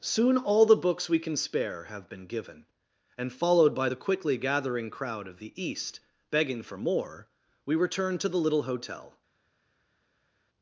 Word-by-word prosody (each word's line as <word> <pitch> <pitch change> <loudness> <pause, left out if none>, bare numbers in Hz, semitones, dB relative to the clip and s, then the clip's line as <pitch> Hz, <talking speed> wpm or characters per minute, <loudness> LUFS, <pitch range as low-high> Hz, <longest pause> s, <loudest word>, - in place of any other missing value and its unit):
Soon 245 +4 +3
all 220 -3 +5
the 220 0 +9
books 180 -3 -1
we 165 -1 +4
can 160 -2 -5
spare 85 - -2
have 100 -1 -13
been 95 0 -13
given, 110 +5 -9 0.5
and 125 0 -5
followed 170 +1 +5
by 130 -1 +1
the 125 0 -1
quickly 165 -4 -1
gathering 130 -3 -2
crowd 115 -7 -7
of 90 -1 -15
the 110 0 -14
East, - - -5 0.3
begging 135 -7 +1
for - - -13
more, - - -3 0.4
we 150 - 0
return 180 +2 0
to 195 - -1
the 180 - -1
little 155 -3 +1
hotel. 125 -2 -8
145 Hz, 165 wpm, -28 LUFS, 120-175 Hz, 0.5 s, the